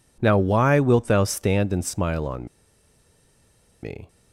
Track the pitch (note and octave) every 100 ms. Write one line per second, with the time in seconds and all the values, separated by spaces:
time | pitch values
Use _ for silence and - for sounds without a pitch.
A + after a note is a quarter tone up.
0 | _ _ A2+ G#2 F#2 G#2+ C3 C#3+ C3+ A#2+
1 | - G#2 G2 - G2 G2 G2+ F#2 E2+ -
2 | E2+ E2 D2 B1+ A#1+ _ _ _ _ _
3 | _ _ _ _ _ _ _ _ G#1 G1+
4 | - _ _